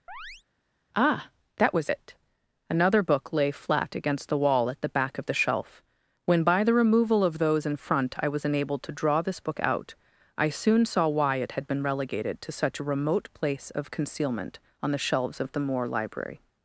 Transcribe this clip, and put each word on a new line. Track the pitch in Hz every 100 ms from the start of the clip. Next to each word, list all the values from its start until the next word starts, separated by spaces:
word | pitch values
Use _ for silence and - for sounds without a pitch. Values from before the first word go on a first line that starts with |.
| - 960 - 1077 _ _ _ _ _ -
Ah! | 285 180 - _ _ -
that | 202
was | 170 147
it! | - - - _ _ _ _ _
Another | 165 180 214
book | 180 143 -
lay | 156 143
flat | - - 151 - 123
against | 147 143 -
the | 147
wall | 143 131 120
at | 131
the | 143
back | 139 135 -
of |
the | -
shelf; | 139 - 110 - - _ _ _ _ -
when, | 170
by | 165 185
the | 214
removal | 233 226 226 226 214
of | 185 156
those | 160 156 151
in |
front | 147 - 151 127 -
I | 151
was | 147
enabled | 147 147 143 143
to | -
draw | 151 156 151
this | 170 185
book | - -
out, | - 117 - - _ _ _ -
I | 151
soon | - 214 226
saw | 226 - 160
why | 151 143 135
it | 120
had | - 143
been | 139
relegated | 139 139 135 101 110 85
to | -
such | - 139 -
a |
remote | 143 139 147 185 -
place | - 151 139 -
of | - 143
concealment | - 147 - 143 113 90 - _ _
on | 143
the | 143
shelves | - 135 123 -
of | 131
the | 143
Moore | 139 131 120
library. | 120 107 - - - _ _